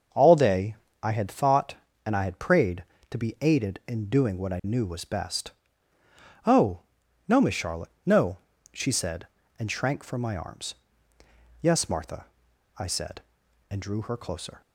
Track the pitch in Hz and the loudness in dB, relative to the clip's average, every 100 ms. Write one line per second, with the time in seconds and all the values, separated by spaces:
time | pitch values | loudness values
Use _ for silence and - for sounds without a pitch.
0 | _ 120 147 165 120 92 101 107 _ _ | _ 6 8 8 6 4 -2 -8 _ _
1 | 110 110 98 - 139 139 - - _ _ | -4 -2 -4 -2 2 2 0 -16 _ _
2 | - 101 98 - - 180 104 87 - _ | -4 -2 -2 -6 2 2 2 -2 -10 _
3 | _ 117 113 - 147 151 101 98 - 117 | _ -6 -6 -2 0 2 0 -8 -8 -6
4 | 101 135 123 92 95 90 98 123 101 82 | 0 2 2 -2 -4 -4 -2 -2 -4 -6
5 | - 104 - - - _ _ _ _ _ | -6 -6 -4 -8 -10 _ _ _ _ _
6 | _ - - - - 254 117 87 _ _ | _ -20 -20 -4 4 6 4 -2 _ _
7 | _ _ - 247 160 - 85 82 95 _ | _ _ 2 2 4 0 -6 -8 -10 _
8 | - 202 101 95 _ _ _ - - - | 2 4 4 -4 _ _ _ -6 -4 -2
9 | 87 82 - _ _ _ 110 - 127 143 | -4 -8 -14 _ _ _ -8 -2 -2 -4
10 | - 123 117 95 - - - - _ _ | -8 -6 -4 -6 -8 -12 -14 -14 _ _
11 | _ _ _ _ _ - 160 165 - 82 | _ _ _ _ _ -2 2 2 0 -4
12 | - - - _ _ _ _ - 90 - | -4 -14 -16 _ _ _ _ -10 -6 -6
13 | 82 - _ _ _ _ _ 98 101 104 | -8 -12 _ _ _ _ _ -8 -4 -6
14 | 110 120 - - - - _ | -4 -8 -6 -8 -10 -16 _